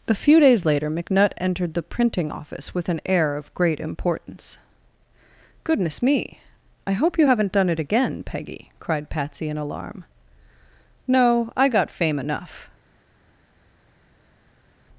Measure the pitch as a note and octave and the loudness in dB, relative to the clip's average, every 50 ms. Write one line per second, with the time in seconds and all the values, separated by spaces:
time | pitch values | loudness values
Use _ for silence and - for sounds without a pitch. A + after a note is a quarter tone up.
0 | _ - G#3+ - - C#4 D#4 E4 D4+ C4+ B3 G3+ E3+ D#3+ D3 C#3+ D3+ D3+ D#3 E3 | _ -2 -2 2 4 6 6 8 8 8 6 6 4 2 2 2 0 -2 -4 -4
1 | E3+ - F#3 F#3+ G3+ - - - - F#3 F3+ - F3+ E3 D#3 F3 - _ - - | -2 0 2 2 2 2 0 -2 -2 -2 0 -2 -4 -2 -2 -4 -6 _ -2 0
2 | A#3+ A#3 - F#3 D#3+ D#3 - D3+ D3 - - - - - - F3+ E3+ - E3+ D#3+ | 0 2 2 -2 -4 -4 -6 -10 -10 -12 -10 -10 -10 -6 -6 -4 -2 -2 -4 -4
3 | _ - F#3+ F3 D#3+ D3 C#3+ D3 C#3+ - _ - F3 E3+ D#3 - - E3 E3 - | _ 0 0 2 2 0 -2 -4 -8 -10 _ 0 0 0 0 -2 -4 -8 -6 -2
4 | - F3 D#3+ - _ - - - - - - - _ _ _ _ _ _ _ _ | -2 -2 -2 -2 _ -16 -14 -12 -12 -12 -12 -14 _ _ _ _ _ _ _ _
5 | _ _ _ _ _ _ _ _ - _ _ - _ - D#4+ A#3 F#3 D#3 - - | _ _ _ _ _ _ _ _ -20 _ _ -10 _ -2 0 0 0 -2 -2 0
6 | A#3+ C4 D4 A3+ - - - - _ - _ _ _ _ _ _ _ - G3 F#3+ | 0 2 2 0 -2 -6 -14 -20 _ -20 _ _ _ _ _ _ _ -4 -2 0
7 | C4+ F4 - - D4+ C4+ B3+ G#3+ G#3+ F#3+ - G3+ F#3+ F3+ E3 D#3 D3 - G3+ A#3+ | 0 0 4 4 4 4 4 2 0 0 2 2 2 2 0 -2 -2 -2 0 0
8 | C4+ F3+ - E2 - - - D#3 D3+ - - - - _ _ _ - - D#3+ D3+ | 0 -2 -4 -6 -8 -8 -8 -8 -8 -10 -14 -14 -16 _ _ _ -4 -4 -4 -4
9 | D3+ - - D#3+ C#3+ D3 - - D#3+ D3+ D3+ D3+ D3+ C#3+ - D#2+ - - - - | -4 -4 -4 -4 -4 -6 -6 -6 -6 -4 -4 -4 -6 -6 -8 -8 -10 -10 -12 -14
10 | E3+ _ _ _ _ _ _ - - - _ _ _ _ _ _ _ _ _ _ | -18 _ _ _ _ _ _ -20 -20 -20 _ _ _ _ _ _ _ _ _ _
11 | _ - B3+ C4 B3 A#3+ A#3+ A#3+ A#3 A3+ - - C4+ C#4 A#3+ G3+ D#3 - - - | _ 0 2 4 4 4 2 2 -2 -2 0 0 0 2 2 0 0 0 -2 -2
12 | F3 D#3 D3 C#3+ C3 D3 D3 - F3+ - - - - - - _ _ _ _ _ | 0 0 0 -2 -2 -4 -4 -4 -6 -12 -18 -20 -20 -20 -20 _ _ _ _ _
13 | _ _ _ _ _ _ _ _ _ _ _ _ _ _ _ _ _ _ _ _ | _ _ _ _ _ _ _ _ _ _ _ _ _ _ _ _ _ _ _ _
14 | _ _ _ _ _ _ _ _ _ _ _ _ _ _ _ _ _ _ - | _ _ _ _ _ _ _ _ _ _ _ _ _ _ _ _ _ _ -20